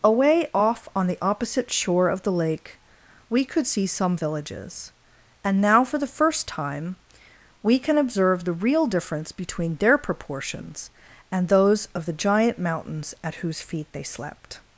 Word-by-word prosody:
Away 280 +9 +5
off 220 +3 +1
on 190 -1 +1
the 180 -3 -2
opposite 235 +6 -1
shore 180 -1 +3
of 185 - -3
the 205 - 0
lake 160 -3 -3 0.5
we 250 +4 +2
could 305 0 -1
see 200 -5 +2
some 180 -1 0
villages, 155 -2 -7 0.5
and 195 -1 +2
now 215 +4 +7
for 295 +3 -3
the 285 - -2
first 315 +4 +1
time 155 +4 -6 0.7
we 235 +5 +4
can 300 +3 +2
observe 190 -9 +2
the 175 - -1
real 265 - +2
difference 160 - -4
between 170 -3 -5
their 235 - +6
proportions 290 - -7 0.4
and 185 -1 -1
those 200 +2 +5
of 175 -2 -5
the 170 - -4
giant 205 +8 +2
mountains 160 -3 -4
at 160 -1 -6
whose 165 -3 -5
feet 155 -2 -8
they - - -9
slept. - - -9
195 Hz, 160 wpm, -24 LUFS, 170-235 Hz, 0.7 s, now